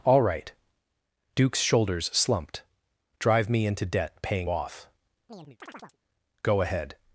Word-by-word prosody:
"All 130 +2 +7
right." 105 -8 -2 0.8
Duke's 130 -1 +3
shoulders 95 -9 +2
slumped. - - +1 0.6
"Drive 115 -1 +3
me 115 -2 +1
into 105 -1 -2
debt 90 - -4
paying 90 -4 -3
off. 90 - -6 1.6
Go - - +2
ahead." - - -4
110 Hz, 110 wpm, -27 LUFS, 95-120 Hz, 1.6 s, All